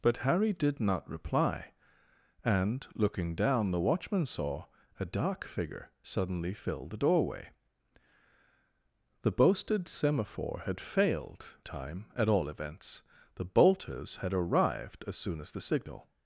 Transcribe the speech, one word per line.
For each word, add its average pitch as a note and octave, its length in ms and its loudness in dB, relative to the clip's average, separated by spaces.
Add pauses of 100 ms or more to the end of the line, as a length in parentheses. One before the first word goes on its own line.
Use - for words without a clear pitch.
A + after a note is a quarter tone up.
But A#2 160 4
Harry F#3+ 360 2
did D3 260 0
not G2 280 0
reply, F2+ 640 -2 (720)
and, G#2 520 2
looking F2+ 400 0
down, G#2+ 360 2
the F2 80 2
watchman D#3+ 460 0
saw D2 400 -4 (340)
a G2 60 -2
dark A2+ 400 -4
figure - 460 -6 (120)
suddenly F2+ 500 -2
fill D2+ 340 -6
the F#2+ 100 -8
doorway. B2 540 0 (1700)
The G#2+ 100 2
boasted F3+ 560 4
semaphore G#2 800 -2
had F2+ 160 -4
failed F#2 800 -2
time, D#2 540 -8
at A2 140 2
all F#2 200 4
events. D2+ 540 -8 (320)
The F2+ 100 -4
"bolters" A#2 720 2
had F#2+ 160 -2
arrived F2+ 760 0
as - 80 -4
soon E2+ 240 -4
as D2 120 -10
the - 100 -8
signal! D#2 460 -4 (180)